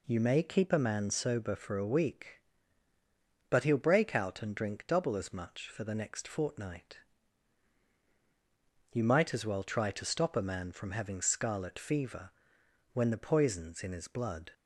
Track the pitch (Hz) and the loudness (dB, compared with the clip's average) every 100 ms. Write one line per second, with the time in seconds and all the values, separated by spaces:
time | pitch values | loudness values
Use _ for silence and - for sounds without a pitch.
0 | - 117 117 139 170 196 180 165 117 107 | 0 2 4 4 4 2 4 4 4 2
1 | 101 107 127 120 110 - - 98 101 143 | 0 0 0 0 0 -6 -4 -4 2 2
2 | 143 - - - _ _ _ _ _ _ | 2 -2 -20 -20 _ _ _ _ _ _
3 | _ _ _ _ _ 127 139 139 156 196 | _ _ _ _ _ 2 4 2 4 4
4 | 214 120 92 - 107 101 107 104 - 170 | 4 0 -2 -4 -6 -2 -4 -4 0 0
5 | 160 101 - 92 85 - - - 107 110 | 2 -2 -4 -8 -10 -12 -14 -10 -6 -4
6 | 104 - - - 151 - 98 85 _ - | -6 -10 -8 -4 -2 -4 -10 -10 _ -20
7 | _ _ _ _ _ _ _ _ _ _ | _ _ _ _ _ _ _ _ _ _
8 | _ _ _ _ _ _ _ _ _ 120 | _ _ _ _ _ _ _ _ _ 2
9 | 113 139 165 120 107 98 - - 104 - | 6 6 4 -2 -2 -2 -2 0 0 -2
10 | - - 165 117 95 92 90 - 101 104 | -6 0 2 2 0 -4 -6 -8 -6 -6
11 | 101 95 - - 117 101 90 - - 151 | -6 -2 0 0 0 -2 -6 -10 -2 -2
12 | 131 85 92 _ _ _ _ _ _ 123 | -2 -8 -14 _ _ _ _ _ _ 0
13 | 117 110 - 156 143 90 80 82 95 87 | 2 0 2 4 4 2 -8 -8 -8 -8
14 | - 120 117 82 82 _ | -8 -6 -4 -6 -10 _